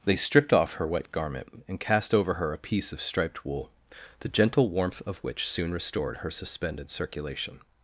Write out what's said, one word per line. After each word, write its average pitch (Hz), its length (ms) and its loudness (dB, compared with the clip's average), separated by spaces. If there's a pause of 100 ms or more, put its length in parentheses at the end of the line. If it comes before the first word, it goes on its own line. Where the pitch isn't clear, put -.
They 95 100 6
stripped - 360 4
off 82 220 4
her 82 140 -2
wet 82 240 -4
garment, - 560 -6
and 92 120 -6
cast - 340 2
over 92 220 4
her 80 180 -2
a 76 60 -8
piece - 340 -2
of 85 100 -8
striped - 420 -2
wool, 69 260 -6 (500)
the - 80 -8
gentle 113 420 4
warmth 90 360 0
of 98 120 -6
which - 300 -2
soon 85 240 2
restored 85 460 -2
her 82 120 -4
suspended 78 600 -4
circulation. - 720 -6 (240)